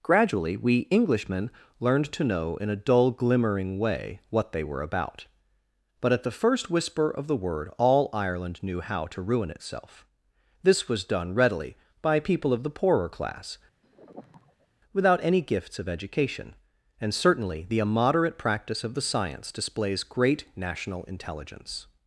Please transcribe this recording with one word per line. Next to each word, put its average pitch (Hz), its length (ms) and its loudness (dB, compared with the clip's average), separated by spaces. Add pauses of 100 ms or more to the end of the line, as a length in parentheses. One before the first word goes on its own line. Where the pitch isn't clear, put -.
Gradually 110 540 2
we 120 340 2
Englishmen 120 600 2 (280)
learned 135 340 2
to - 100 -2
know 85 340 0
in 104 120 -4
a 104 120 -4
dull 123 300 6
glimmering 110 680 0
way 98 420 -4 (100)
what 110 220 0
they 80 120 -2
were 71 180 -6
about; 87 460 -6 (720)
but 123 120 2
at 123 120 2
the 120 80 -2
first 240 400 0
whisper 165 400 0
of 143 160 -6
the 151 80 2
word 85 420 -4
all 131 340 4
Ireland 90 520 -4
knew 90 180 -4
how 87 260 -4
to - 140 -10
ruin 101 300 -2
itself. - 560 -14 (560)
This 190 260 4
was 107 140 0
done 90 320 -2
readily 104 400 2 (260)
by 156 180 2
people 156 340 0
of 120 100 -2
the 151 60 -4
poorer 139 400 2
class, - 480 -8 (1400)
without 185 280 4
any 175 200 4
gifts - 360 -4
of 90 100 -6
education, 98 680 -4 (440)
and 107 140 -2
certainly 98 560 0
the 113 120 2
immoderate 123 580 2
practice 107 440 -2
of 113 120 -8
the - 80 -4
science 95 500 -4
displays 101 520 -4
great 131 420 0 (100)
national 90 480 -8
intelligence. - 840 -12 (180)